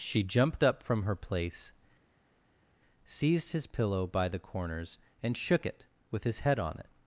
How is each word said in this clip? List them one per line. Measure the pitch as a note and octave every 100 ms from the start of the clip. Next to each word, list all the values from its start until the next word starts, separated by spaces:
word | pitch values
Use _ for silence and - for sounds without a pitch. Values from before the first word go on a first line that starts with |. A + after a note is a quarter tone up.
She | - A2+
jumped | F#2 A#2+ C#3+ -
up | C#3 -
from | - A2+
her | G2
place, | G2 - F2+ E2+ - - _ _ _ _ _ _ _ _ _ _ _ _ _ -
seized | - D3 E3 -
his | D#3+ -
pillow | - G#2+ F#2+ F#2
by | F#2+ F#2
the | F2+
corners | - F#2+ F2 E2 E2 - _ _
and | A#2
shook | A#2+ - F3+
it | - - - _ _
with | G#2+
his | A#2+ A2
head | C#3+ C#3
on | D#2+ D#2
it. | - _